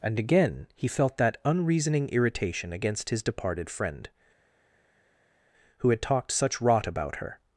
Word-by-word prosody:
And 110 +1 -2
again 165 +9 +3
he 130 - -2
felt 135 0 0
that 115 -2 +3
unreasoning 155 -3 +2
irritation 105 -8 -1
against 105 +3 -3
his 115 -2 -2
departed 90 -7 -4
friend, - - -6 1.7
who 125 - +3
had 115 -2 +3
talked 135 -2 0
such 135 -2 +1
rot 115 -2 +4
about - - -5
her. - - -10
120 Hz, 145 wpm, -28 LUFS, 110-140 Hz, 1.7 s, rot